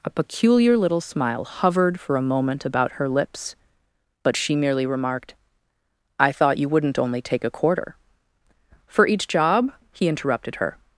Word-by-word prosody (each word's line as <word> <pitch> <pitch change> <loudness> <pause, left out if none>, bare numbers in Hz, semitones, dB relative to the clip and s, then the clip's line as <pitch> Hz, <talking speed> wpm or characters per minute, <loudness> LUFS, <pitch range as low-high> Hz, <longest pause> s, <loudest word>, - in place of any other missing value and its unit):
A - - -5
peculiar 240 0 +3
little 170 -5 +1
smile 125 -7 -3
hovered 180 -1 +1
for 140 - -3
a 130 - 0
moment 130 +1 -1
about 125 -1 0
her 140 - -3
lips, 135 +2 -3 0.7
but - - +2
she 150 - 0
merely 140 -2 +1
remarked: 130 -1 -4 0.8
"I 140 - +5
thought 140 -1 +2
you 140 - -1
wouldn't 150 -3 +1
only 120 0 -1
take 125 -2 -4
a 115 - -1
quarter" 170 +4 -1 0.9
"For 210 - +4
each 210 -3 0
job," 200 - +2 0.2
he 180 - 0
interrupted 140 -6 -3
her. - - -4
145 Hz, 160 wpm, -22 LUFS, 130-180 Hz, 0.9 s, I